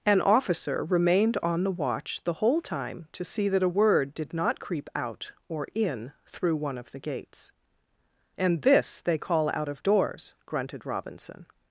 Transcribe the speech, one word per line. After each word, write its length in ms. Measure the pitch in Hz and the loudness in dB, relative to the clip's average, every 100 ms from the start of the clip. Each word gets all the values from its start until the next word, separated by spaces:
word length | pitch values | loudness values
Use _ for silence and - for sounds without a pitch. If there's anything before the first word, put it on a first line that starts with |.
An 140 | - 196 | 4 4
officer 640 | - 226 - 170 - 135 | 6 4 2 -2 0 -4
remained 540 | 165 180 175 185 220 226 | 0 2 4 4 2 0
on 200 | 170 170 | 0 0
the 80 | 196 | -2
watch 520 | 175 139 120 - - | -2 -2 -2 -6 -6
the 100 | - | -4
whole 260 | 165 220 320 | 0 2 2
time 480 | - 151 123 107 160 | -2 -6 -6 -8 -12
to 120 | - | -8
see 240 | 180 - 202 | -4 0 2
that 120 | 190 | 2
a 80 | 185 | 2
word 460 | 175 214 170 139 | 4 4 4 0
did 180 | - 156 | -6 -6
not 260 | 165 180 - | -2 -2 -4
creep 300 | - 160 - | -4 -6 -4
out 360 | 147 123 107 - _ _ | -6 -6 -8 -14 _ _
or 200 | 160 143 | -8 -6
in 380 | 220 202 120 123 _ | -2 -2 -4 -10 _
through 300 | _ - 175 | _ -4 -2
one 220 | 160 147 127 | 0 -2 -6
of 140 | 123 | -10
the 80 | 139 | -10
gates. 520 | 151 127 - - - _ _ _ _ _ _ _ _ - | -6 -8 -8 -12 -12 _ _ _ _ _ _ _ _ -2
"And 260 | 185 170 | 0 2
this 380 | 131 165 - - | 6 6 4 -4
they 180 | - 160 | -2 -2
call 320 | - 165 151 | 0 0 0
out 180 | - 147 | -2 -4
of 140 | 143 | -2
doors," 500 | 190 208 147 - - _ - | 2 2 2 -2 -8 _ -6
grunted 380 | 143 131 131 | -6 -6 -8
Robinson. 600 | 139 107 - 80 - - 170 _ _ | -6 -6 -6 -12 -14 -16 -20 _ _